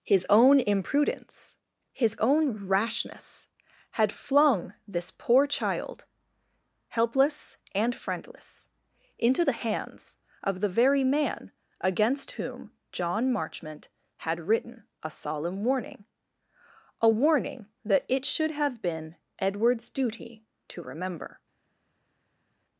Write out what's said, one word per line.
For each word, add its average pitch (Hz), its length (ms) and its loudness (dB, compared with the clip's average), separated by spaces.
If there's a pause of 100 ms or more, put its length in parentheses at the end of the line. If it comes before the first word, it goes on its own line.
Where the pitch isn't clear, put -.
His 190 260 4
own 262 320 8
imprudence, - 960 -2 (340)
his - 280 0
own 247 480 2
rashness, - 800 -2 (440)
had 220 200 2
flung 269 640 2 (140)
this 180 240 -4
poor 262 340 2
child, - 600 -4 (840)
helpless 262 680 0 (180)
and 233 180 0
friendless, - 760 -8 (480)
into 262 260 2
the - 160 0
hands - 560 -6 (260)
of 185 200 -2
the 196 80 0
very 262 340 4
man 262 480 0 (300)
against 214 500 0
whom - 440 -8 (180)
John 196 400 -2
Marchmont 160 560 -6 (300)
had 165 220 -4
written 214 440 -2 (180)
a 156 80 -6
solemn 165 540 -4
warning, - 420 -4 (960)
a 226 80 6
warning 226 600 2 (160)
that 196 240 4
it 269 180 0
should 311 240 0
have 285 320 -4
been 160 340 -4 (220)
Edward's 208 500 0
duty 220 560 -4 (240)
to - 140 -10
remember. 165 580 -8 (1400)